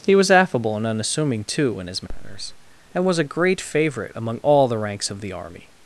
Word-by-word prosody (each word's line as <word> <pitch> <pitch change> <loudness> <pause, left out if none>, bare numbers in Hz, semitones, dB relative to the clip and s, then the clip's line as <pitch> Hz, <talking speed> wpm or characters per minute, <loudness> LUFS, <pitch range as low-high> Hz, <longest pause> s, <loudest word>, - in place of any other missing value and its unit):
He 195 -1 +6
was 195 0 +5
affable 130 - +4
and 110 +2 -3
unassuming, 110 +2 -2
too, 110 -1 -2
in 90 - -11
his 90 +1 -6
manners, - - -14 0.4
and 180 - 0
was 185 -2 +1
a - - +3
great 180 +6 0
favorite 150 -1 -2
among 115 0 -6
all 145 -2 +5
the 115 -3 -3
ranks 105 -1 -4
of 105 -1 -11
the 100 -3 -9
army. 90 - -15
120 Hz, 215 wpm, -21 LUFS, 105-160 Hz, 0.4 s, He